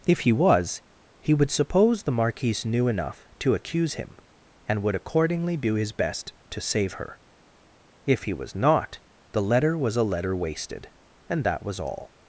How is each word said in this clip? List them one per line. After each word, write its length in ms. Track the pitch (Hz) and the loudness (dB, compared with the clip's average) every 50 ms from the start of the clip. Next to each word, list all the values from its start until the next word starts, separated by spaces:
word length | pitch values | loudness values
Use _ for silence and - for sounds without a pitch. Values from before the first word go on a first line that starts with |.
| - | 2
If 160 | - 170 - | 2 0 2
he 120 | - 123 113 | 4 2 2
was, 480 | 117 170 190 135 90 90 85 - - _ _ _ _ _ _ _ _ | 4 4 4 4 4 2 -2 -8 -10 _ _ _ _ _ _ _ _
he 140 | - - 151 | 0 2 4
would 180 | 147 147 139 | 4 4 2
suppose 520 | - - 143 - - 185 208 233 240 202 - | 2 0 0 2 4 4 4 4 2 0 -2
the 80 | 147 | -2
marquise 520 | 127 117 113 117 - - - 117 107 - - | 0 2 0 0 0 0 -2 -2 -2 0 -2
knew 240 | 110 113 120 123 | 0 2 2 2
enough 400 | 123 110 95 78 65 - - - - - _ | 2 0 0 -4 -4 -8 -12 -20 -20 -14 _
to 140 | - 135 110 | 2 2 2
accuse 420 | 87 - - - 170 165 151 - | 2 0 -4 -2 -2 0 0 -2
him, 220 | - - - - - _ _ _ _ _ _ _ _ - | -6 -10 -10 -14 -20 _ _ _ _ _ _ _ _ -4
and 140 | - 110 107 | -2 -2 0
would 140 | 101 107 98 | 0 0 0
accordingly 640 | 92 - - - 160 160 165 170 170 170 175 175 | 0 -4 -2 0 0 2 2 0 -2 -2 -2 -4
do 160 | 151 123 110 110 | 0 0 0 0
his 180 | 110 110 107 | 0 0 -2
best 420 | - - 92 78 - - - - - _ _ - | -2 -2 -2 -2 -2 -8 -12 -14 -18 _ _ -12
to 100 | - - | -10 -8
save 320 | - - - 110 101 92 - | -6 -2 0 0 0 -2 -4
her; 260 | - - - - _ _ _ _ _ _ _ _ _ _ _ _ _ _ _ _ _ - | -8 -10 -12 -12 _ _ _ _ _ _ _ _ _ _ _ _ _ _ _ _ _ 0
if 180 | 139 127 - - | 0 0 0 0
he 100 | 107 92 | -6 -6
was 220 | 67 65 - - | -6 -6 -8 -4
not, 440 | 95 113 147 160 127 76 - - - _ _ _ _ _ _ - | 0 2 2 2 2 0 -6 -14 -20 _ _ _ _ _ _ -2
the 80 | 110 | -2
letter 360 | 101 101 117 127 143 156 165 | 2 2 2 2 2 2 0
was 200 | 160 139 113 107 | 0 -2 0 2
a 60 | 120 113 | 2 0
letter 320 | 104 92 87 87 95 95 | 0 0 -2 -2 -2 -2
wasted, 540 | 90 87 80 76 - - - - - - - _ - _ _ _ _ _ | -2 -2 -4 -4 -6 -10 -10 -10 -12 -14 -16 _ -20 _ _ _ _ _
and 160 | - 170 165 117 | -4 -4 0 0
that 200 | 98 82 - - | 0 -2 -2 -6
was 160 | 101 95 98 | -6 -6 -4
all. 360 | 80 67 53 - 64 - _ _ _ | -6 -6 -6 -8 -12 -16 _ _ _